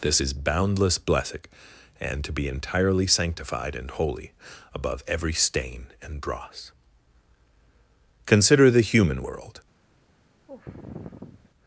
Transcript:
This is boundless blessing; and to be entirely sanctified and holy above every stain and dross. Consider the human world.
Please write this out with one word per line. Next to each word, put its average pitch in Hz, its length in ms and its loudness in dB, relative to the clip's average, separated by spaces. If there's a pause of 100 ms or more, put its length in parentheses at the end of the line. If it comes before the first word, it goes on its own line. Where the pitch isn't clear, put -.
This 76 200 2
is 69 140 -2
boundless 92 640 0
blessing; - 440 -2 (580)
and 69 240 -6
to - 80 -8
be 73 160 -4
entirely 92 580 0
sanctified 76 720 -4
and 64 160 -10
holy - 400 -4 (420)
above 67 340 -6
every 80 260 -4
stain 64 540 -4 (140)
and 73 200 -12
dross. - 500 -10 (1500)
Consider 131 440 8
the 120 120 6
human 78 440 2
world. - 400 -12 (2000)